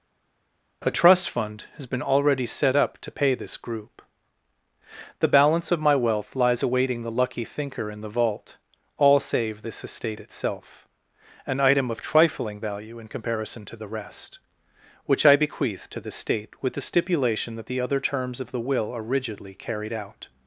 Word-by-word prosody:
A - - +2
trust 180 +1 +7
fund 110 -2 -5
has 140 -4 -7
been 125 0 -3
already 140 -2 +2
set 135 +2 +3
up 145 - +2
to - - -5
pay 135 -2 +2
this - - -3
group. 110 -3 -9 1.2
The - - +3
balance 150 +5 +5
of 175 - +2
my 150 -1 +4
wealth 115 -5 -1
lies 125 -2 +2
awaiting 125 -1 0
the 115 - -5
lucky 125 0 -1
thinker 140 -7 -6
in 105 0 -10
the 110 - -7
vault 115 -1 -2 0.4
all 140 -1 +6
save 115 -6 -1
this 115 - -3
estate 110 -2 -2
itself, - - -5 0.6
an 135 +1 -1
item 135 -1 +4
of 115 - -5
trifling 145 -10 +2
value 110 +2 -7
in 110 - -12
comparison 110 -2 -4
to 115 - -7
the 110 -1 -9
rest, 110 0 -5 0.7
which 140 +1 +2
I 145 -1 +10
bequeath 135 -9 -2
to - - -7
the - - -8
State 110 0 -1
with 130 - -1
the 140 - -5
stipulation 135 - 0
that 115 - -10
the 125 0 -3
other 135 +2 0
terms 130 -2 -2
of 125 -1 -7
the 125 - -3
will 125 -3 -1
are 115 -2 -6
rigidly 110 -6 -4
carried 105 +1 -6
out. 105 -3 -8
125 Hz, 175 wpm, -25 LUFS, 110-140 Hz, 1.2 s, I